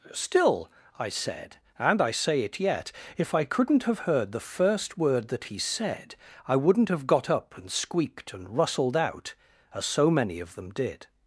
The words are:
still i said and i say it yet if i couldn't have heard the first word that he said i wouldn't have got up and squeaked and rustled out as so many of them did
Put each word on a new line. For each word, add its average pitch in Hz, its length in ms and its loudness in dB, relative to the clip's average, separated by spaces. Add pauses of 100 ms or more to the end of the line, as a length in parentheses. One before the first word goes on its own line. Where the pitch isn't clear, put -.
(100)
still 190 580 2 (280)
i 113 120 -4
said - 480 -8 (200)
and 180 240 4
i 120 100 2
say 151 300 0
it - 180 -4
yet 185 320 -2 (260)
if - 160 -2
i - 120 2
couldn't 254 380 2
have 226 160 -2
heard 117 320 0
the 113 80 -6
first - 580 0
word 131 320 2
that - 160 -4
he 101 140 -10
said - 580 -6 (300)
i 131 100 2
wouldn't 190 320 4
have 151 180 -2
got 139 240 4
up - 280 0
and 92 120 -16
squeaked - 640 -6
and 95 220 -10
rustled 139 400 0
out 135 380 -4 (400)
as 101 120 -6
so 151 240 2
many 110 300 2
of 85 160 -10
them 92 140 -12
did 101 380 -6 (180)